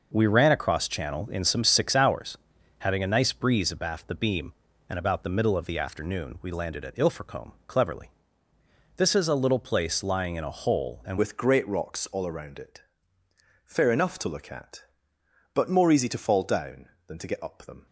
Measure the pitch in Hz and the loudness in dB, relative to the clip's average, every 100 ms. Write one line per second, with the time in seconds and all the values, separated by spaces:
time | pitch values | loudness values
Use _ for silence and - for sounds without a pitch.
0 | _ 107 110 110 151 147 - 80 - - | _ 2 6 6 6 4 2 0 -2 -4
1 | 76 71 107 - 87 117 113 - - 135 | -4 -4 -4 -2 -2 0 2 2 2 4
2 | 135 90 - - _ _ _ _ 95 95 | 4 2 -6 -18 _ _ _ _ -2 0
3 | 95 113 131 - 123 117 90 82 85 80 | 2 2 2 0 2 2 0 -4 -6 -8
4 | - 85 110 90 - - _ _ _ 90 | -8 -2 -2 -2 -6 -16 _ _ _ -2
5 | 95 85 90 95 110 92 78 82 69 - | 0 -2 -2 0 2 0 -2 -4 -4 -6
6 | 78 95 69 - 90 85 85 76 67 - | -6 -6 -6 -10 -8 -6 -6 -6 -10 0
7 | 156 - - 65 - - - 131 110 60 | 0 0 -12 -12 -14 -20 -2 0 0 -2
8 | - _ _ _ _ _ _ _ _ - | -12 _ _ _ _ _ _ _ _ 0
9 | 180 208 165 143 127 131 - 101 85 - | 2 2 2 2 2 2 2 0 0 -2
10 | 98 95 90 82 76 - - 92 64 62 | -2 -2 -2 -4 -6 -4 -2 0 -2 -8
11 | - 95 104 - 123 135 101 95 - - | -8 -2 -2 0 2 4 2 -4 -4 -8
12 | - 98 90 80 73 69 67 - _ _ | -6 -6 -4 -6 -10 -14 -16 -20 _ _
13 | _ _ _ _ _ _ _ - 135 113 | _ _ _ _ _ _ _ 2 4 4
14 | 175 - 95 73 - 64 - - _ _ | 0 -2 -6 -6 -10 -14 -14 -20 _ _
15 | _ _ _ _ _ - 131 185 175 147 | _ _ _ _ _ -2 2 4 6 4
16 | 123 117 - 101 92 95 69 65 67 _ | 2 -2 2 2 2 -2 -2 -14 -20 _
17 | _ 80 92 - 82 _ - 65 _ | _ -12 -8 -6 -8 _ -20 -18 _